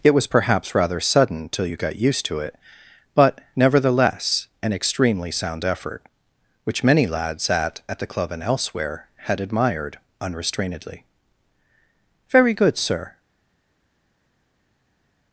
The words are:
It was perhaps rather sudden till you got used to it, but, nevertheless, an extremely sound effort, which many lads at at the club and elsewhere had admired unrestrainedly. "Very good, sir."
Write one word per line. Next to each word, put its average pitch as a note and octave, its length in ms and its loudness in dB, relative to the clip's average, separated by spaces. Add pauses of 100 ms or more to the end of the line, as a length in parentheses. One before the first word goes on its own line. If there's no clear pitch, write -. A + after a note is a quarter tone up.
It D3+ 80 8
was C#3+ 160 2
perhaps A2 480 0
rather F2 240 2
sudden D#2+ 500 2
till F#2+ 180 -4
you F2 100 -6
got D#2+ 200 -4
used B2 300 -2
to D#2 140 -4
it, - 160 -8 (580)
but, C#3 260 6 (140)
nevertheless, C3 920 2 (140)
an A2 100 -2
extremely F#2+ 600 0
sound E2 320 -6
effort, - 420 -6 (580)
which - 200 -4
many C#3 220 4
lads D#2+ 440 -4
at E2 380 -2
at G2 120 -8
the - 60 -6
club F2 260 -6
and E2 100 -10
elsewhere E2+ 680 -6 (140)
had G2 180 -2
admired G2 560 -2 (240)
unrestrainedly. F2 840 -8 (1300)
"Very B3 240 6
good, G3 240 4
sir." - 380 -4 (2250)